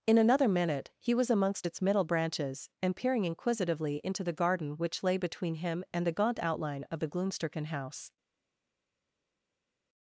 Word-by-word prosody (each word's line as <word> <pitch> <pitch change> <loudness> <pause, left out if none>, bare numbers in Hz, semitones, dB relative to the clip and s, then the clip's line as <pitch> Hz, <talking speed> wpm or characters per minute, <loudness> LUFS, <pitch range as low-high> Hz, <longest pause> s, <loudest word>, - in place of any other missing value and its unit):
In 225 +1 +8
another 250 +5 +6
minute 175 -8 +1
he 240 - +1
was 250 +1 +2
amongst 195 -5 +2
its 175 - -4
middle 195 0 +3
branches, 160 -4 -1
and 185 0 +1
peering 255 -2 +1
inquisitively 165 -5 -1
into 190 +1 -2
the 175 -3 -3
garden 170 -4 0
which 170 +2 -3
lay 185 0 +3
between 175 -2 -3
him 170 +2 -3
and 175 0 -1
the 170 - +3
gaunt 215 +8 +1
outline 155 -4 -2
of 165 - -4
the 160 - -1
gloom 180 +5 -2
stricken 160 -3 -4
house. 140 -4 -7
175 Hz, 165 wpm, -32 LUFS, 160-195 Hz, -, In